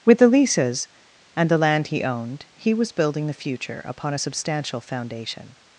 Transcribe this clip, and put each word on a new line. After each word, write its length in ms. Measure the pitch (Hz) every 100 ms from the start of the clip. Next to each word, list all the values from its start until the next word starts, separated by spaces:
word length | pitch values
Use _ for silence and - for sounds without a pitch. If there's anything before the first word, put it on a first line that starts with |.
With 140 | - 233
the 120 | 247
leases, 580 | 269 262 - 127 127 - _ _ _ _
and 120 | - 165
the 120 | 160
land 280 | 156 151 147
he 160 | 151
owned, 440 | 131 120 117 139 -
he 180 | _ 226
was 180 | 220 226
building 360 | - 151 147 151
the 60 |
future 500 | 143 151 127 - -
upon 300 | - 135 147
a 40 | 143
substantial 640 | 143 - - 151 143 123
foundation. 760 | - 127 120 113 110 - 107 120 _